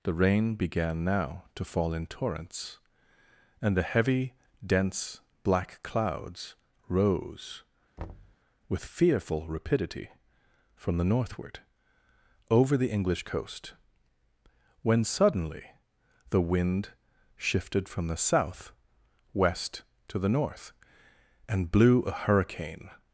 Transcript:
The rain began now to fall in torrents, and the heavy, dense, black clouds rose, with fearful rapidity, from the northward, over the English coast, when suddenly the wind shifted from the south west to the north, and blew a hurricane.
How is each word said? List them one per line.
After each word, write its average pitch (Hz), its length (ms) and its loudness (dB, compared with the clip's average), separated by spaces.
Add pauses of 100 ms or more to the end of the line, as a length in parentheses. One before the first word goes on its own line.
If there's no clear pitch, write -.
The 90 120 0
rain 104 400 4
began 82 480 -2
now 87 400 -2 (100)
to - 100 -8
fall 82 300 -2
in 82 140 -4
torrents, - 720 -8 (800)
and 98 160 2
the 90 60 2
heavy, 127 500 0 (320)
dense, 95 560 0 (220)
black 92 400 0
clouds - 720 -6 (320)
rose, - 760 0 (1080)
with - 160 -4
fearful 87 640 0
rapidity, 80 600 -4 (680)
from 87 200 -2
the 87 140 2
northward, 113 480 -4 (920)
over 131 260 6
the 123 140 0
English 95 320 0
coast, - 500 -8 (1080)
when 113 200 4
suddenly 92 640 0 (640)
the 92 120 4
wind 90 480 0 (440)
shifted - 540 -2
from 85 180 -4
the 82 100 -2
south - 540 -2 (640)
west - 500 0 (240)
to - 120 -6
the 95 100 2
north, 120 420 -2 (800)
and 92 240 -2
blew 123 300 8
a 95 100 -4
hurricane. 92 760 0 (240)